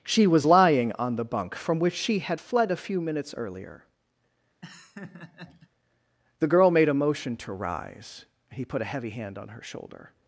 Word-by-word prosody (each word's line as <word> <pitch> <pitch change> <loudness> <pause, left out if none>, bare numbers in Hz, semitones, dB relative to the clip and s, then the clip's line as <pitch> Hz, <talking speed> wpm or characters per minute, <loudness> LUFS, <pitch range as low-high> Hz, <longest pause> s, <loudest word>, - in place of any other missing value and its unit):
She 220 -3 +4
was 160 -4 +4
lying 155 - +6
on 120 0 -3
the 115 0 -5
bunk 100 -5 -6
from 165 -1 -3
which 175 +1 0
she 195 +4 -1
had 170 -3 -5
fled 230 +5 -1
a 180 - -1
few 195 0 -6
minutes 150 -3 -6
earlier. 95 -5 -12 2.6
The 160 - +1
girl 180 +3 +6
made 160 -2 +4
a 145 - +2
motion 145 -3 -2
to 105 - -12
rise 90 -5 -10 0.3
he 130 - -8
put - - -6
a - - -5
heavy 130 -5 -7
hand 105 -3 -11
on 100 0 -15
her 115 +2 -18
shoulder. - - -16
145 Hz, 175 wpm, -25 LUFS, 115-175 Hz, 2.6 s, lying